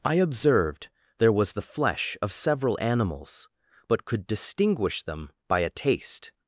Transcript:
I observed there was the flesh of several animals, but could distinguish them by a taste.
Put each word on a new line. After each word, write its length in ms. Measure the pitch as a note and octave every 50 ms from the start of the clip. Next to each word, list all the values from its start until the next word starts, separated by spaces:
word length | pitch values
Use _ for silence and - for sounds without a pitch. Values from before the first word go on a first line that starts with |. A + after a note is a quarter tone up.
| -
I 120 | C#3 D#3
observed 720 | F3+ F#3+ E3 C3 A2 - D3+ C3 G#2 E2+ D#2 D2 - - - _ _ _ _ _ _
there 120 | A2+ A2+
was 220 | G#2+ G#2 G#2 - -
the 80 | G#2
flesh 560 | - - - D3+ D3 A2 D#2 - - - - -
of 120 | - G2+ -
several 440 | - - D#3+ D3+ C#3 C3+ B2 G#2 -
animals, 680 | - A#2 A#2+ A#2+ A2 F2+ D2+ C#2 D2 - - - - _ _ _ _ _ _ _ _ -
but 160 | A2+ A2+ _
could 200 | - A#2+ G#2+ F#2
distinguish 800 | - A2 - - - - - G3+ G#3+ G3 C3 G2+ F2 - - -
them 280 | - D#2 D#2 D#2 C#2 _ _ _ _
by 100 | F#2 F2+
a 100 | F2 E2+
taste. 640 | _ - - C#3 A2+ D2+ - - - - - - _ _ _